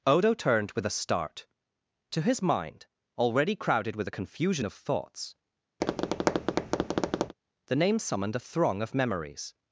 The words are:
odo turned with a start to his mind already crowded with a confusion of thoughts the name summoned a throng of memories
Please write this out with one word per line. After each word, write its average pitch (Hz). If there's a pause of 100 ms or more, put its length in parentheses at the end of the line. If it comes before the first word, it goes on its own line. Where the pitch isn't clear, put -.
odo 180
turned 110
with 101
a 101
start - (640)
to -
his 220
mind 110 (320)
already 131
crowded 113
with 101
a 87
confusion 143
of 98
thoughts - (2250)
the 127
name 196
summoned 104
a 123
throng 123
of 113
memories 92 (180)